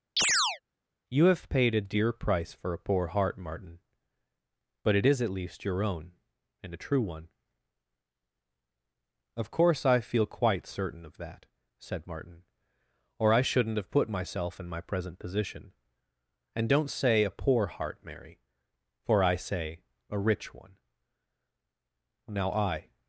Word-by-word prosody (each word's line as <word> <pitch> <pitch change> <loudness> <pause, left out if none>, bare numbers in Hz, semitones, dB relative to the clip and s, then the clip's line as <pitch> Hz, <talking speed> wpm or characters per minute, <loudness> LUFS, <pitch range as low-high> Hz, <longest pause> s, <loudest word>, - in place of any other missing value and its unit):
You 145 +6 +5
have 185 -2 +4
paid 125 -4 +3
a 110 - +3
dear 105 +3 0
price 95 -7 -2
for 90 - -6
a 85 - -6
poor 95 -3 0
heart, 95 +2 -1
Martin; 85 0 -11 1.0
but 105 - +4
it 100 - +1
is 135 -2 +5
at 120 - +1
least 95 -1 -8
your 95 -1 -2
own, 90 -4 -4 0.5
and 90 - -12
a 85 - -11
true 140 -2 +2
one.' 80 -6 -7 2.1
'Of 115 -2 -4
course 170 -1 +3
I 125 -2 +6
feel 115 -2 0
quite 110 -6 0
certain 85 -4 -6
of 75 - -18
that,' - - -13 0.3
said - - -8
Martin, 85 0 -11 0.8
'or 110 0 +5
I 115 - +6
shouldn't 120 -4 +1
have 100 -4 -4
put 145 -5 +2
myself 90 -3 -5
in 90 - -9
my 85 -1 -6
present 90 -1 -6
position. 95 +2 -5 0.8
And 115 0 0
don't 145 +1 +3
say 115 -5 +3
a 100 - 0
poor 115 +1 +1
heart, - - -8
Mary, - - -15 0.6
for 105 -4 +3
I 90 -1 +3
say 80 -4 -6 0.3
a 105 - -4
rich 105 +1 -1
one. 95 0 -21 1.5
Now, 100 -2 -2
I 95 -7 -2
100 Hz, 150 wpm, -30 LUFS, 90-115 Hz, 2.1 s, I